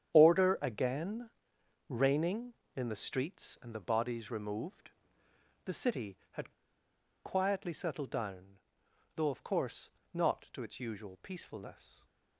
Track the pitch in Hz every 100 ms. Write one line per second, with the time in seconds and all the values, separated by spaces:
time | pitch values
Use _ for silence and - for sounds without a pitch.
0 | _ 156 156 170 185 196 135 107 127 135
1 | 180 220 233 _ _ _ _ _ _ 120
2 | 135 147 170 214 247 - _ - 123 107
3 | - 135 151 - - - 117 110 90 113
4 | 117 117 104 110 104 107 156 - - _
5 | _ _ _ _ _ _ - - 262 156
6 | 104 - _ - - _ _ _ _ _
7 | _ _ - 185 190 196 180 156 170 143
8 | 131 131 107 95 98 98 _ _ _ _
9 | _ - 151 131 - 185 123 - - _
10 | _ 170 165 - - - 117 - 120 101
11 | 104 92 - 92 - 107 98 - - -
12 | _ _ _